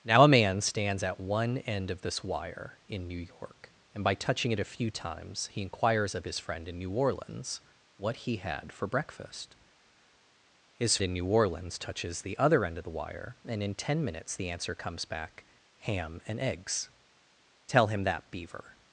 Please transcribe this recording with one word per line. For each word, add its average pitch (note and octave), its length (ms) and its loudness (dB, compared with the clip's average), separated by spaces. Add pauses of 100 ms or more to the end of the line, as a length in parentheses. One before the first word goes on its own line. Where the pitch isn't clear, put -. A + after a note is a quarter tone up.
Now A#2 200 10
a D3 100 12
man G#2 280 8
stands G2+ 420 0
at F#2 160 -2
one A2+ 400 0
end G2 320 -4
of F2 100 -4
this - 220 -4
wire E2+ 560 -6 (100)
in F#2 180 -6
New F2 200 -6
York, - 440 -16 (220)
and G#2 100 -6
by G2 120 4
touching - 360 0
it G#2+ 80 2
a G2 40 0
few - 260 -4
times F2 640 -8
he G#2+ 80 -6
inquires G#2+ 540 0
of F2 100 -6
his F2 140 -6
friend E2 280 -8
in F2 120 -8
New F#2 100 -6
Orleans A#2+ 720 -2 (360)
what G#2+ 180 -2
he A#2 220 -2
had D#2+ 340 -6
for - 160 -6
breakfast. - 720 -6 (1160)
His - 280 2
in F2+ 100 0
New F2+ 140 -2
Orleans F#2 520 2
touches - 440 -8
the F#2+ 160 -8
other C#3 260 6
end E2 140 -4
of F2 80 -10
the F2 40 -6
wire, D#2+ 460 -8 (100)
and G#2+ 160 -4
in G2+ 120 -2
ten D3+ 280 -2
minutes - 360 -6
the F#2 120 -4
answer F2 280 -6
comes F2 300 -8
back - 380 -10 (340)
ham F2 500 -4
and A2+ 120 -6
eggs. F#2+ 520 -4 (720)
Tell A#2 220 6
him G2+ 160 -2
that, F#2 260 -2
Beaver." - 460 -12 (160)